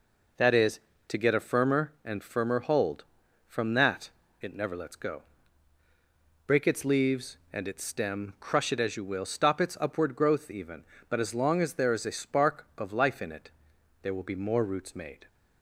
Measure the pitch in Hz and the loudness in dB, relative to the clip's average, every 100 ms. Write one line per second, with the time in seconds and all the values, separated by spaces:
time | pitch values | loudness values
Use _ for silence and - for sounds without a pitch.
0 | _ _ _ _ 123 120 110 - _ _ | _ _ _ _ 6 6 4 0 _ _
1 | - 107 117 110 - 123 131 139 151 _ | -6 0 2 2 2 2 4 2 -2 _
2 | 117 101 - 120 117 123 120 151 90 73 | -8 -8 -4 -2 0 -2 2 2 2 -2
3 | - _ _ _ _ - 113 120 135 95 | -16 _ _ _ _ -4 0 4 2 2
4 | - _ _ _ 104 92 104 87 82 - | -12 _ _ _ -12 -6 -6 -4 -10 -8
5 | 98 73 _ _ _ _ _ _ _ _ | -8 -8 _ _ _ _ _ _ _ _
6 | _ _ _ _ - 143 - 147 139 139 | _ _ _ _ 0 2 2 0 0 2
7 | 131 131 - - _ 104 95 - - - | 2 0 -6 -18 _ -8 -6 -8 -8 -4
8 | 104 101 101 - - 147 - 120 110 110 | -4 -4 -8 -12 -2 -2 0 -2 -2 -4
9 | 98 95 95 - 151 151 180 - 151 - | -6 -6 -6 2 2 4 -2 -2 -4 0
10 | 156 123 151 147 - 101 82 80 - - | -2 2 2 2 -2 -12 -10 -14 -18 -20
11 | _ 117 107 117 139 175 160 - 127 110 | _ -2 -2 0 2 2 0 0 0 0
12 | 110 - - 143 151 - - - 101 107 | -4 -8 -2 2 2 0 -20 -10 -6 2
13 | 139 - 85 78 - _ _ _ _ _ | 2 0 -10 -10 -16 _ _ _ _ _
14 | 98 95 90 95 101 117 107 95 - 92 | -6 -4 -6 -6 0 0 0 -4 -8 -14
15 | 73 - - _ _ _ | -14 -16 -20 _ _ _